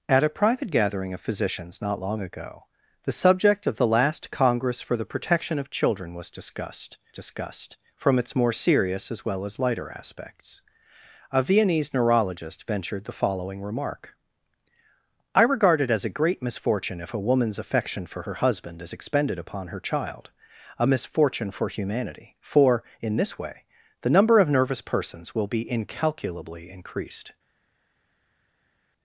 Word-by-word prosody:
At 135 +2 +6
a - - +2
private 215 +5 +1
gathering 100 -7 +1
of 90 - -9
physicians 95 -5 -3
not 100 -1 -2
long 105 +3 -4
ago 95 -3 -11 0.4
the - - -1
subject 190 +2 +5
of - - -1
the 125 - +4
last 125 +8 +2
congress 125 -2 +2
for 120 - -1
the 110 - -4
protection 170 -2 0
of 140 -1 -5
children 95 -5 0
was 85 0 -5
discussed - - -2
discussed - - -4 0.2
from 135 -2 +3
its 125 -1 -1
more 120 -2 +3
serious 95 -3 +3
as 105 -5 -3
well 95 0 -3
as 100 +2 -3
lighter 125 -2 -1
aspects. - - -7 0.7
A 130 0 +3
Viennese 170 -4 +3
neurologist 110 -10 +1
ventured 100 -1 -4
the - - -10
following 95 0 -2
remark: 110 +8 -7 1.2
"I - - +9
regard 195 - +5
it 130 -4 +1
as 110 -3 +2
a - - -4
great 160 +3 +1
misfortune 105 -7 -1
if 85 - -11
a 105 -4 -3
woman's 120 -2 +1
affection - - -2
for - - -9
her - - -7
husband 85 0 -1
is 85 - -4
expended 145 -1 0
upon 95 -3 -9
her - - -8
child. - - -4 0.5
A - - +2
misfortune 135 -4 +2
for 95 - -3
humanity, 105 +4 -6
for, 130 -5 +4 0.2
in 110 -1 -2
this 205 - 0
way, - - -9 0.4
the - - +1
number 220 +5 +7
of 195 -6 +7
nervous 130 -3 +2
persons 85 0 -4
will 110 -3 -1
be 115 +1 -3
incalculably 100 - -4
increased." 95 -1 -6
115 Hz, 155 wpm, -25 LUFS, 95-140 Hz, 1.2 s, I